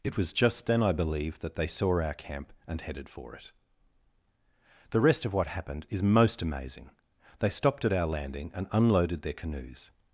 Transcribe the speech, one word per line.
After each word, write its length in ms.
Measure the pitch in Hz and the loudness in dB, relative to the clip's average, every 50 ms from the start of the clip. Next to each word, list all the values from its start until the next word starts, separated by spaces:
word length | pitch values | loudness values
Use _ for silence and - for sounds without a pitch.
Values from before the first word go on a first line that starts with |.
| - | -6
It 140 | 101 - | -4 -2
was 160 | 107 90 80 - | 0 -2 0 2
just 320 | - 123 117 - - - | 4 2 4 2 2 0
then, 160 | - 117 117 | 0 2 2
I 100 | 113 101 | 2 2
believe, 480 | 87 78 85 78 78 76 73 80 78 - | 2 0 0 -2 -2 -2 -4 -4 -6 -6
that 160 | - 82 - | -10 -8 -4
they 120 | - 80 | -4 -2
saw 340 | 80 - - 104 92 90 85 | -2 0 0 2 2 2 2
our 120 | 80 78 71 | 0 -2 -4
camp 400 | - - - 73 71 73 - - _ _ | -8 -10 -10 -10 -10 -10 -14 -18 _ _
and 140 | - 80 78 | -8 -8 -6
headed 300 | - - 71 73 67 - | -6 -8 -10 -10 -12 -14
for 260 | - - 64 58 57 | -14 -16 -14 -14 -16
it. 160 | - - - _ _ _ _ _ _ _ _ _ _ _ _ _ _ _ _ _ _ _ _ _ _ _ _ _ _ _ - | -16 -18 -20 _ _ _ _ _ _ _ _ _ _ _ _ _ _ _ _ _ _ _ _ _ _ _ _ _ _ _ 0
The 80 | - 113 | 2 4
rest 260 | 117 156 143 - - | 6 6 4 4 0
of 80 | 110 95 | 0 0
what 140 | 98 87 | 0 0
happened 380 | 80 - 95 - - 71 76 - _ | 0 -4 -10 -8 -6 -8 -8 -8 _
is 120 | - 92 | -4 0
most 400 | 92 101 104 113 117 110 - - | 4 6 6 8 6 6 4 -2
amazing. 480 | 90 80 73 67 65 65 - - - - _ _ _ _ _ _ _ - - _ | -4 -4 -4 -6 -8 -10 -12 -14 -16 -20 _ _ _ _ _ _ _ -20 -6 _
They 100 | - 101 | -2 0
stopped 340 | - - - 143 135 - - | 0 2 2 2 0 2 -2
at 80 | 110 | 0
our 160 | 95 90 85 | 0 0 0
landing 420 | 80 78 76 71 69 67 71 76 82 - | 0 -2 -4 -6 -8 -8 -8 -10 -8 -6
and 120 | 90 95 - | -8 -6 0
unloaded 500 | - 110 117 117 104 92 87 80 87 78 | 2 4 4 6 6 4 4 2 0 -4
their 120 | - 80 71 | -6 -8 -8
canoes. 580 | - - 80 76 69 64 62 64 - - - _ _ _ _ | -6 -6 -6 -6 -6 -10 -12 -14 -16 -16 -16 _ _ _ _